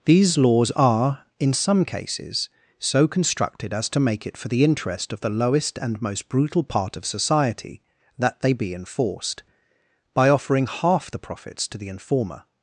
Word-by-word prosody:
These 170 +1 +6
laws 120 -3 +5
are, 135 0 +2
in 135 -2 +2
some 190 +7 +3
cases, - - -4 0.3
so 145 +4 +4
constructed 155 - -1
as 105 +1 -2
to - - 0
make 115 -6 0
it - - -9
for - - -9
the 125 +3 +2
interest 140 - 0
of - - -8
the 115 - -2
lowest 120 +7 0
and 115 -4 -5
most 100 -3 -5
brutal 150 +6 +1
part 105 -6 -3
of - - -12
society 125 +3 0 0.4
that 125 -1 -1
they 130 0 +3
be 110 -8 -5
enforced, 90 +1 -4 0.7
by 130 +1 +5
offering 135 -1 +3
half 170 - 0
the - - -8
profits - - -7
to - - -12
the 100 -2 -11
informer. 95 +2 -4
130 Hz, 170 wpm, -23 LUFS, 110-145 Hz, 0.7 s, These